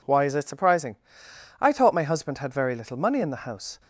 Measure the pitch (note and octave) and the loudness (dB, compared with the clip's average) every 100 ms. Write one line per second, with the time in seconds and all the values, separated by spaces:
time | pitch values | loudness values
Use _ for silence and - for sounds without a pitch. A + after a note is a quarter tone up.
0 | - C#3 C#3+ C#3+ - C#3 F#3+ F3 C#3+ G2+ | 2 2 2 -2 -6 0 2 2 0 -12
1 | _ - - - - _ C#4 C#4+ B3 F3 | _ -20 -20 -20 -20 _ 0 6 4 4
2 | D3 E3 - C3+ C#3 C#3 C3 A#2 A2 B2+ | 0 -2 -4 -8 -6 -2 -2 -2 -8 -4
3 | G3 C#4 E3 B2+ B2+ G2+ - - | -2 0 -2 -6 -10 -12 -12 -16